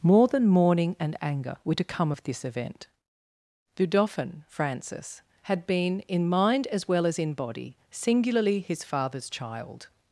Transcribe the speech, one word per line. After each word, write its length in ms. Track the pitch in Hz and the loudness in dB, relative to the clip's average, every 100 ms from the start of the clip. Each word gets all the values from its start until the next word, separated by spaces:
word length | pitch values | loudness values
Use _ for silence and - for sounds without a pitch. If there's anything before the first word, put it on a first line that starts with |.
More 240 | 170 208 254 | 8 8 6
than 200 | 277 220 | 4 6
mourning 480 | 180 175 170 170 - | 6 6 4 2 -2
and 160 | 156 156 | -6 -4
anger 360 | 151 143 131 - | -4 -4 -6 -6
were 120 | - | -4
to 80 | 160 | -2
come 280 | 180 - 156 | -2 -2 -2
of 140 | 143 | -2
this 220 | - 127 | -6 -6
event. 420 | 131 120 120 - - _ _ _ _ _ _ _ _ - | -6 -6 -8 -12 -20 _ _ _ _ _ _ _ _ -4
The 120 | 185 | 2
Dauphin, 560 | 196 208 - 127 165 - | 2 0 -2 -8 -10 -14
Francis, 760 | - 147 131 - - - - _ _ | -6 -4 -4 -10 -14 -14 -18 _ _
had 220 | - 190 175 | -4 -4 0
been, 360 | 180 180 185 | 0 0 -4
in 260 | - 175 175 | -2 0 2
mind 400 | 180 202 262 269 | 4 4 2 -2
as 200 | 202 - | -4 0
well 180 | 175 170 | 0 0
as 120 | 165 | 0
in 160 | 160 | -4
body, 420 | 143 123 123 123 - _ | -4 -8 -8 -12 -16 _
singularly 680 | - - 240 240 233 208 202 | -6 0 2 2 2 2 0
his 240 | 180 165 | -2 -6
father's 460 | - 139 131 131 - | -4 -2 -2 -6 -10
child. 580 | - 120 113 120 123 - _ _ | -10 -10 -10 -12 -14 -20 _ _